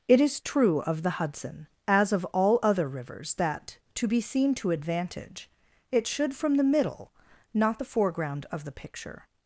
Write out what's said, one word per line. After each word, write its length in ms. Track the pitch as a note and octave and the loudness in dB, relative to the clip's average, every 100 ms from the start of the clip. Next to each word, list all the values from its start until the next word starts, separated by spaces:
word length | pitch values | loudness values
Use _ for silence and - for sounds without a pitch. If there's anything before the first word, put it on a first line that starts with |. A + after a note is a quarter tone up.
| - | 6
It 120 | B3 | 6
is 200 | D4 - | 6 0
true 420 | - C#4+ A#3 D3+ | -2 2 4 4
of 220 | - D#3+ | 0 -2
the 80 | F3 | -4
Hudson, 560 | - D#3+ - - - D3+ _ - | -4 -6 -6 -12 -14 -20 _ 2
as 240 | G3 G#3 | 4 4
of 140 | G3 | 0
all 340 | F3 F#3 F#3+ A#3 | -2 2 4 4
other 260 | G#3+ F#3+ C#3+ | 4 2 -2
rivers, 480 | C3+ A#2+ - - | -6 -10 -12 -10
that, 420 | - E3 D3 - - _ | -2 -2 -2 -10 -20 _
to 120 | - A3+ | -6 0
be 140 | A#3 | 0
seen 340 | - C4+ C#4 | 0 0 0
to 160 | C4 F#3 | 0 -2
advantage, 800 | D#3+ D3+ E3+ F3+ - - - - _ _ _ _ | -2 -2 -4 -4 -10 -14 -18 -20 _ _ _ _
it 160 | A#3+ A3+ | -2 0
should 280 | - C#4+ | -2 -2
from 220 | C#4 D#4 C#4 | 0 0 2
the 80 | |
middle, 480 | C4+ D4+ F#3+ - - _ _ - _ | 4 2 0 -4 -18 _ _ -20 _
not 260 | G#3+ A3 A3+ | 0 0 -2
the 60 | |
foreground 640 | C4+ A3+ G3 E3 D3+ C#3+ C#3+ | -4 0 0 0 -4 -6 -8
of 140 | D3+ | -10
the 80 | D3 | -10
picture. 540 | - - - - - _ _ | -12 -16 -14 -16 -16 _ _